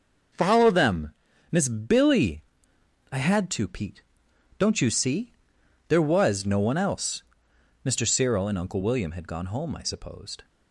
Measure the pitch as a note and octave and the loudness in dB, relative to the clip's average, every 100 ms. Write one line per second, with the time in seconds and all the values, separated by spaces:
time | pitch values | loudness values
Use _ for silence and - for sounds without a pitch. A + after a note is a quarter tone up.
0 | _ _ _ - F3 A#3 A#3 F3+ C3 E2+ | _ _ _ -2 4 6 6 6 2 0
1 | D2+ _ _ _ _ E3 C3+ A2 A2 A#3 | -6 _ _ _ _ -2 0 -6 2 4
2 | D4 B3+ G#2+ D2 _ _ _ _ _ _ | 6 4 2 -2 _ _ _ _ _ _
3 | _ C3+ C#3 G#3 F#3 - G2 - G2+ - | _ -2 0 0 0 -4 -6 -6 -10 -10
4 | _ _ _ _ _ _ G#3 A3 A#2+ - | _ _ _ _ _ _ 0 2 0 0
5 | C3 D#3 B3 _ _ _ _ _ _ E3 | -2 -4 -6 _ _ _ _ _ _ 2
6 | D3+ F3 E3 G2 G2 G2+ G#2 D3 G3 G#2+ | 2 2 2 0 -2 0 0 0 -2 -4
7 | - - _ _ _ _ _ _ C3+ - | -6 -8 _ _ _ _ _ _ -6 -2
8 | A2+ - C3 G#2 G2+ F#2+ F2+ G2 G2 B2+ | -2 0 0 0 0 -4 -4 -4 -2 -2
9 | E2 F2 E2 E2 F2+ A#2 D#3+ G2+ - F#2 | -4 -8 -10 -10 -8 -8 -8 -8 -10 -10
10 | - - - - _ _ _ | -14 -14 -16 -18 _ _ _